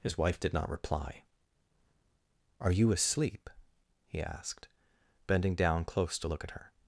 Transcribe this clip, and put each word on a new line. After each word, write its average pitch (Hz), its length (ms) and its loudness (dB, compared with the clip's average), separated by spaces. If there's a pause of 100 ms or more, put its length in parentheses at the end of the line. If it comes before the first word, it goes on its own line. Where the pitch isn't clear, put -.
His - 160 -4
wife 82 220 0
did - 140 -2
not - 160 -2
reply. 73 540 -6 (1400)
"Are - 120 4
you 107 200 6
asleep?" - 580 0 (580)
he 82 140 -6
asked, - 460 -8 (600)
bending 95 280 2
down 82 300 4
close - 340 -2
to - 80 -4
look 82 180 -4
at - 80 -12
her. - 220 -18 (160)